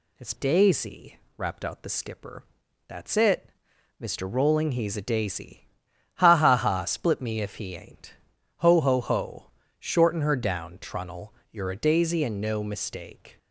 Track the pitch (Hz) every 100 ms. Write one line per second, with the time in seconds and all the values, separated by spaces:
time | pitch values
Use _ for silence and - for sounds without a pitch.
0 | _ _ 123 - 135 170 202 156 - -
1 | - - _ - 90 - 85 - - -
2 | - - - - _ _ _ _ _ 87
3 | - 208 220 180 _ _ _ _ _ _
4 | 113 - 95 120 147 156 156 123 104 104
5 | 101 113 107 - - - _ _ _ _
6 | _ - 180 165 147 123 113 92 87 -
7 | 170 151 123 110 101 - 95 87 - -
8 | - - _ _ _ _ 170 175 135 131
9 | - 113 101 - - _ _ _ - 170
10 | 165 165 147 135 110 87 85 87 - 92
11 | 90 87 107 _ _ 113 95 98 151 165
12 | 165 170 127 101 107 107 104 104 - 92
13 | 87 - - - _